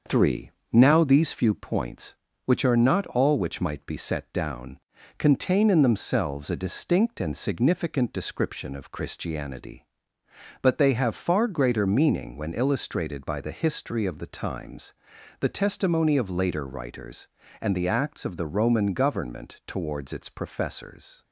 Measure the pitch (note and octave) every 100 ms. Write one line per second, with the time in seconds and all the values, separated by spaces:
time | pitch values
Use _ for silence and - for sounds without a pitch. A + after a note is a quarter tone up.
0 | - C3 E2 A#1 A1+ _ _ A#2 C3+ D#3+
1 | D3 C#3 D#3+ - A2+ G2+ - G2 B1 A1
2 | - _ _ _ - B2 C3 A#2+ A#2+ F3+
3 | - B2 C#3 C#3 E2+ - E2 D2 - D#2
4 | - D#2 - - D#2 B1 B1+ C2+ _ _
5 | - _ D3 C3+ - F#3+ A3 F3 C3 G#2+
6 | - A#2+ E2 C#2+ D2 E2+ F#2 - - F3+
7 | A3+ - E2+ C#2+ - F#2 B2+ F3+ E3+ -
8 | A#2+ F#2+ - - - - C#2 C#2 - -
9 | D2+ - E2+ D#2 C#2+ C2 A1+ A#1 _ _
10 | _ _ _ - - - C3 B2+ C#3 A#2+
11 | B2+ - - F#3 A#3 D#3 C3 A2 G2 A2
12 | D#3+ E2+ B1 B1+ D#2 D2+ C#3 C#3 - G#2
13 | D#2+ C#2+ D2 D2+ D2+ - D#3+ - - A#2
14 | G2 D#2+ E2 - G2 B1 A1 C2+ - _
15 | _ - - _ C3 - G3+ - F3+ E3
16 | D#3+ C#3+ G2 F2+ F#2 D#2 C2+ C2 A#1+ -
17 | A#1 - - _ - - G#2+ F#2 F2 A2+
18 | D3 - A2 E2+ D#2+ F#2 A#2 A#2 G2+ F2
19 | C#3 A#2+ C2 A1+ A#1+ - - F#2+ D#2 D2
20 | C#2+ D2 - - F2+ - D#2 - G1+ -
21 | - - _